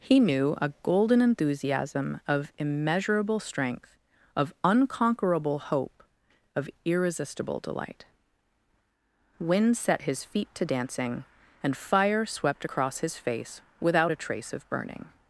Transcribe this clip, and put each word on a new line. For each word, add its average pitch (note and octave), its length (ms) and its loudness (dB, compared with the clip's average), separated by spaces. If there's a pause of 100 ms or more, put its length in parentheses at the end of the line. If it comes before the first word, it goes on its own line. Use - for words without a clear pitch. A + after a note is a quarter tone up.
He C4 160 6
knew C#3+ 400 4
a D3 220 0
golden A3 400 4
enthusiasm C#3+ 1040 0
of C#3+ 300 -2
immeasurable F#3+ 840 0
strength, - 580 -6 (380)
of C#3+ 160 0 (120)
unconquerable F#3 960 2
hope, - 440 -4 (520)
of C#3+ 120 -2 (160)
irresistible E3+ 760 -2
delight. - 460 -8 (1300)
Wind G#3 380 4
set - 240 0
his C3+ 220 -4
feet - 320 -6
to F#3 100 -2
dancing, B2+ 580 -4 (380)
and C#3 160 -2
fire G#3 480 2
swept - 400 -2
across - 360 -2
his E3 180 -4
face - 440 -6 (200)
without E3+ 320 4
a D#3 60 0
trace - 360 -8
of - 160 -10
burning. - 400 -8 (220)